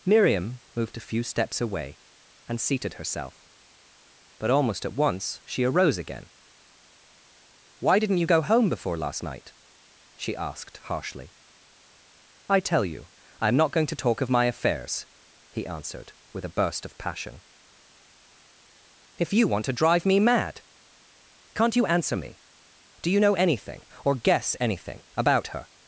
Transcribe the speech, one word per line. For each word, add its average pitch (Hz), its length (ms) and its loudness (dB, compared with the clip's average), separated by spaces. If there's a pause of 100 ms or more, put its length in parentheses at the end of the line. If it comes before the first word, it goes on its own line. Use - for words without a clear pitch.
Miriam 127 580 4 (140)
moved 117 220 -4
a - 80 -12
few 113 160 -2
steps - 400 -4
away 85 380 -4 (480)
and 117 120 -4
seated 127 360 -4
herself. - 480 -8 (960)
But 113 100 0
almost 127 340 2
at 101 100 -4
once 110 520 -2
she - 180 -2
arose 135 360 2
again. 65 300 -10 (1500)
"Why 170 220 4
didn't 202 180 2
you 170 100 2
go 165 160 4
home 214 280 4
before 95 260 -2
last 76 260 -4
night?" 71 300 -10 (640)
she - 200 -6
asked - 480 -8
harshly. 76 480 -8 (1160)
"I 196 140 4
tell 131 240 0
you, 67 240 -10 (320)
I 110 80 2
am 123 80 4
not 151 140 4
going 156 160 2
to 147 80 -6
talk 117 260 0
of 120 80 -2
my 123 160 4
affairs," 82 600 -2 (460)
he 110 140 -6
answered, 78 480 -10 (180)
with 92 140 -8
a 85 100 -8
burst 92 300 -2
of - 120 -14
passion. - 440 -8 (1700)
"If - 160 -4
you 214 160 4
want 107 160 0
to 127 140 -4
drive 170 260 4
me 196 160 4
mad! 208 400 2 (960)
Can't 226 220 2
you 240 100 4
answer 165 300 0
me? 69 220 -8 (640)
Do 175 100 -2
you 202 100 4
know 208 140 6
anything, - 500 0 (200)
or 139 100 4
guess 147 460 2
anything, - 440 -2 (120)
about 123 320 2
her?" 64 200 -10 (180)